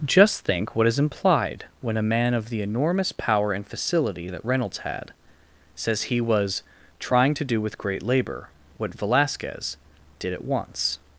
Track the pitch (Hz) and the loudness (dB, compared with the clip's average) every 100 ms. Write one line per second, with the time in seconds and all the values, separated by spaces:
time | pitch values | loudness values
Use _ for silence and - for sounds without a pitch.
0 | 139 180 214 - - 90 - 113 113 117 | 4 6 6 4 0 0 0 2 2 4
1 | 147 - 190 143 95 - - _ 120 110 | 0 2 4 4 2 -6 -16 _ -4 0
2 | 107 117 120 120 110 113 101 113 156 185 | 2 2 2 0 -2 -4 -2 -2 0 0
3 | 185 - - 107 147 98 - - - 170 | -2 -4 0 2 2 -2 -6 -8 -2 0
4 | 120 87 87 90 117 131 104 - - - | 0 -4 -8 -6 -2 -2 -2 -6 -6 -8
5 | - - - - _ _ _ - - 110 | -10 -18 -20 -20 _ _ _ -6 -2 -2
6 | - 120 117 107 101 - - - - _ | 0 -2 2 2 2 -4 -10 -20 -20 _
7 | - 123 135 147 135 113 107 - 101 95 | 0 2 4 0 0 0 0 -4 -4 -2
8 | 101 131 117 64 - - - - 107 - | 2 0 0 -8 -12 -20 -20 -6 -6 -4
9 | 101 127 143 - - - - - - - | 0 2 2 -4 -8 -8 -10 -12 -20 -20
10 | - - 92 92 123 131 - - - - | -20 -8 -6 -6 -4 -4 -4 -6 -6 -6
11 | _ | _